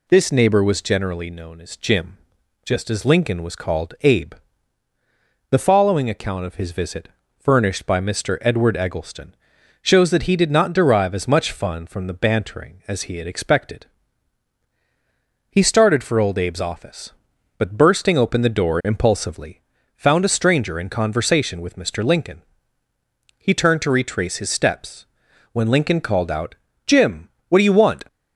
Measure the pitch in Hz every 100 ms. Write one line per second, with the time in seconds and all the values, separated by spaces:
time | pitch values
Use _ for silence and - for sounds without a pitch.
0 | _ 190 - 135 113 104 98 98 - 101
1 | 95 87 87 85 82 82 82 - - 101
2 | 87 92 _ _ _ _ - - - 107
3 | 123 175 165 87 82 - - 80 85 -
4 | 147 107 76 - _ _ _ _ _ _
5 | _ _ _ _ _ 135 - 196 202 165
6 | 123 104 107 92 90 - 90 87 85 82
7 | - _ _ _ - 135 101 - - 92
8 | 98 98 - 92 117 117 117 90 90 85
9 | - - 76 _ _ _ _ _ - 185
10 | 175 175 - 180 165 151 170 175 160 107
11 | 92 98 - 151 - - 98 82 85 101
12 | 92 90 110 110 - - - 87 - 98
13 | - 87 82 - - 139 - - - _
14 | _ _ _ _ _ _ _ _ _ _
15 | _ _ _ _ _ 196 185 - 220 143
16 | - 113 101 95 90 85 87 85 - -
17 | - _ _ _ _ _ 95 104 156 196
18 | - 160 117 120 120 104 85 82 101 107
19 | 117 101 - 80 76 - _ _ _ _
20 | 143 160 190 - 180 165 101 82 92 -
21 | 110 110 - 165 131 90 87 - 87 -
22 | 117 170 - 78 _ _ _ _ _ _
23 | _ _ _ _ - 185 170 160 143 131
24 | 131 - 87 - 101 - 117 73 - -
25 | _ _ _ _ _ 120 110 135 156 170
26 | - 95 87 78 85 _ _ _ - 285
27 | 165 80 87 _ _ 180 202 190 202 80
28 | - _ _